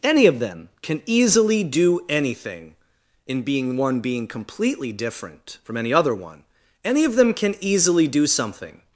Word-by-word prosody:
Any 290 -3 +5
of 125 - +5
them 90 -8 -8
can 155 -1 -5
easily 225 -2 +4
do 175 +2 +2
anything 120 - -4 0.5
in 130 -1 -4
being 130 -1 -3
one 130 -1 0
being 125 -1 -4
completely 135 - -5
different 115 +2 -10
from 115 - -9
any 115 +2 -3
other 165 -8 +3
one, 80 -6 -16 0.4
any 265 +10 +2
of 250 - -1
them 245 -3 +5
can 205 -2 -2
easily 180 -4 +3
do 145 +1 +1
something. 150 - -2
150 Hz, 160 wpm, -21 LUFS, -, 0.5 s, Any